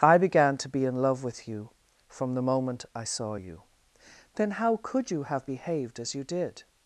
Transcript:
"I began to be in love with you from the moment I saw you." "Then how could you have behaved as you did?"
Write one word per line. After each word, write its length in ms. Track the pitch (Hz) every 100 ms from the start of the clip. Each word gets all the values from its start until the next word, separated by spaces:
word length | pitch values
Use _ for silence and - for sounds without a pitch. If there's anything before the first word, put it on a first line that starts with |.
"I 140 | 147 170
began 400 | 185 165 143 139
to 120 | 135
be 160 | 135
in 100 | 131
love 280 | 127 135 131
with 240 | 127 - -
you 260 | 107 107 _ _ _ _
from 260 | - 131
the 80 | 127
moment 440 | 127 131 127 123 -
I 80 | 117
saw 320 | 113 - 110
you." 300 | 104 92 82 _ _ _ _ - - _ -
"Then 160 | 214
how 260 | 196 233 226
could 280 | - 262 247
you 140 | 160
have 220 | 139 139
behaved 560 | - 131 170 160 120 117
as 140 | 117
you 100 | 139
did?" 420 | 135 175 156 - _ _